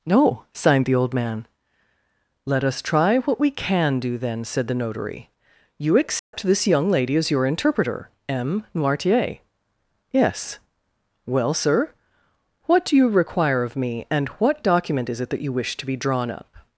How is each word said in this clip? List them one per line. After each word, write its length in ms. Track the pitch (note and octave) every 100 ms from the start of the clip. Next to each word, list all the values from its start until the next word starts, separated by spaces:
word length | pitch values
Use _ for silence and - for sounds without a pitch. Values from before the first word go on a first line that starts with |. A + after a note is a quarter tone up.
"No," 400 | - G#3 D4 A3+ _
signed 360 | - D#3+ C#3 C3
the 80 |
old 180 | B2+ B2+
man. 320 | B2+ A#2 A2 A2 _ _ _ _ _ _ _ _ _
"Let 180 | - C3+
us 180 | C3+ -
try 380 | - D#3 F3 B3+
what 200 | B3+ B3
we 120 | D4
can 480 | - - F#3 D#3 C3
do, 180 | B2 A#2+
then," 260 | A#2+ A2+
said 240 | A#2 - A#2+
the 60 |
notary. 560 | B2 A#2 A2 G#2 - - _ _ _ _ _
"You 180 | D3
accept 460 | G#3 D#4 - _ -
this 240 | F#3 G3+
young 240 | G#3+ D3+ F3
lady 260 | E3 B2
as 140 | D3+ D#3
your 160 | C#3
interpreter, 640 | C3 D#3+ D4+ D4 B2 G#2 - _ -
M. 380 | C3 B2 G3+ -
Noirtier?" 680 | E3+ C#3 C#3+ F#3 A#3 - - _ _ _ _ _ _ _
"Yes." 480 | C4 A2+ - - - _ _ _ _ _ _ -
"Well, 260 | C3 A#2+
sir, 380 | D#3 D#3 E3 C#4+ _ _ _ _ _ _ _
what 220 | - F4
do 100 | F4+
you 140 | C4+ B3+
require 560 | G3 E3 - D3+ B2+
of 100 | B2
me, 320 | C3+ B2+ A#2 -
and 200 | D3+ C#3 -
what 240 | A#3 D4+
document 460 | G3 F3 E3+ C#3+ A#2+
is 100 | A#2
it 120 | B2+
that 100 | -
you 100 | C#3+
wish 240 | B2 A2+
to 120 | - C3+
be 100 | C3
drawn 340 | C#3 C3 A#2+
up?" 240 | G#2 - - _